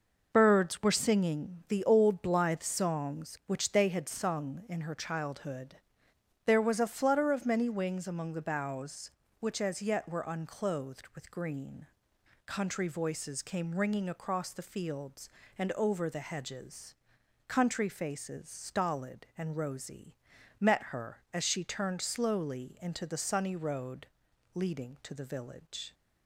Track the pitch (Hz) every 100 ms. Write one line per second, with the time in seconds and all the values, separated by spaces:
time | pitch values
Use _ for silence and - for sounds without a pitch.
0 | _ _ _ 226 220 202 175 - 208 -
1 | - 208 175 151 165 175 - 202 190 220
2 | 214 185 180 175 170 160 - - 180 156
3 | 143 151 156 - - 190 - 208 202 180
4 | 147 - 190 160 143 147 196 170 156 156
5 | - 160 147 135 151 131 131 - _ _
6 | _ _ _ _ - 220 220 220 226 -
7 | 269 277 294 277 247 226 240 208 185 185
8 | 180 170 165 160 151 151 139 135 143 -
9 | - _ _ _ 220 - 202 180 208 214
10 | - 170 160 165 160 - 202 156 135 131
11 | - - - - 170 139 135 135 143 _
12 | _ _ _ _ - - 190 - 180 165
13 | 160 156 - 139 - 180 170 170 208 208
14 | 185 170 - 185 175 - - 202 170 143
15 | 139 - - - - - 190 - 214 185
16 | 165 156 - 156 131 131 127 - - _
17 | _ _ _ _ - - 247 - 202 -
18 | 156 143 - 139 - - - 208 180 143
19 | 127 127 - - 160 156 151 135 - -
20 | - _ _ - - _ 208 208 - 127
21 | 113 - _ 175 - 190 170 - 196 180
22 | - - 233 208 151 127 127 - 180 165
23 | 160 160 - 196 190 180 156 139 127 131
24 | - _ _ _ _ 180 185 143 123 139
25 | - 143 135 139 123 - - - - _
26 | _ _